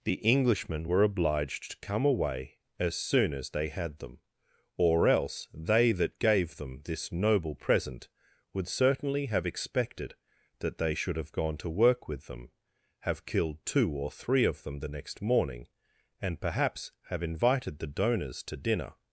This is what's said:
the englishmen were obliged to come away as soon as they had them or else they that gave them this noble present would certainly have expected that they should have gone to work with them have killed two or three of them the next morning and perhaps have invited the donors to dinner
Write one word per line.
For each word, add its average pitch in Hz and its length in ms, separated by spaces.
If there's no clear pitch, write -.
the - 220
englishmen 113 640
were 92 160
obliged 78 680
to - 160
come 107 180
away 73 540
as 87 160
soon 107 380
as 67 160
they 78 180
had 76 320
them 62 200
or 85 320
else 76 440
they 110 380
that 87 280
gave 104 360
them 67 300
this - 260
noble 87 420
present 71 540
would 95 140
certainly 139 580
have 104 200
expected - 720
that - 180
they 80 180
should 85 220
have 78 160
gone 80 240
to 85 120
work 110 380
with 73 200
them 60 220
have - 260
killed 80 400
two 113 260
or 71 180
three 127 360
of 80 180
them 71 160
the 73 100
next 73 320
morning 85 460
and 90 200
perhaps 110 500
have 82 140
invited 82 560
the - 80
donors 90 560
to - 120
dinner 78 380